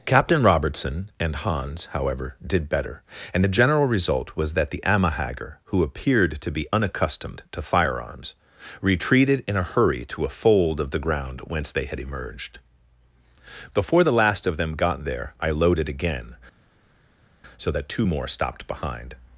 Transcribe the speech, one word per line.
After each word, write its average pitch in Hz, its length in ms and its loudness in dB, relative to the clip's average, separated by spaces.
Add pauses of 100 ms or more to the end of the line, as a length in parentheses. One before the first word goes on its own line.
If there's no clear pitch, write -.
Captain 143 360 4
Robertson 80 680 2 (100)
and 80 180 -2
Hans, 73 500 -4
however, 65 480 -4 (100)
did 82 220 0
better 65 360 -4 (300)
and 92 120 4
the 101 60 4
general 131 360 4
result 90 500 0
was 78 180 -2
that 80 180 0
the - 140 -6
Amahagger, 73 720 0 (100)
who - 180 2
appeared 87 580 0
to - 100 -4
be 76 200 -4
unaccustomed - 800 -2
to - 120 -8
firearms, 64 720 -2 (460)
retreated 127 680 4
in 101 100 -2
a 92 60 2
hurry 78 440 2
to - 180 -4
a 65 40 -2
fold 87 500 4
of 71 120 -4
the 80 80 -4
ground 69 480 -4
whence 78 260 -2
they 67 140 -4
had 69 120 -8
emerged. 64 600 -10 (1120)
Before 165 300 4
the 156 100 4
last 107 340 4
of 82 100 0
them 80 180 -2
got 73 300 0
there 62 360 -6
I 80 100 0
loaded 80 380 2
again, 67 480 -6 (1200)
so - 140 -2
that 73 180 -4
two - 160 0
more 76 240 0
stopped - 400 -4
behind. 60 480 -8 (220)